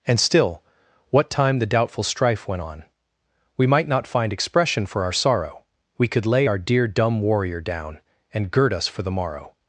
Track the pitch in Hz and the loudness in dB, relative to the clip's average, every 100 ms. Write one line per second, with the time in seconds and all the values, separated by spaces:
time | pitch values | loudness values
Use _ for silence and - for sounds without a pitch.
0 | - 117 - 170 107 85 _ _ _ _ | 2 0 4 4 4 -2 _ _ _ _
1 | _ 135 147 - 135 135 110 117 117 - | _ 2 2 0 2 2 2 2 0 -4
2 | 107 - 123 107 - 90 80 78 - _ | -6 0 0 0 -6 -8 -8 -12 -18 _
3 | _ _ _ _ _ - 131 143 151 131 | _ _ _ _ _ 0 2 2 2 -4
4 | - 123 110 98 - 170 165 - 101 104 | -2 -2 -2 -4 0 0 0 -2 -4 -2
5 | 92 90 143 113 76 - _ _ _ - | -2 0 2 0 -2 -12 _ _ _ -4
6 | 120 120 107 123 135 101 90 123 117 95 | 0 0 0 2 2 0 0 0 0 0
7 | 113 113 104 107 92 85 82 85 78 78 | 0 0 0 0 -2 -6 -6 -8 -8 -14
8 | _ _ _ 110 98 131 135 90 - - | _ _ _ -6 -2 0 0 0 -6 -6
9 | 92 95 87 73 - _ | -4 -4 -6 -8 -14 _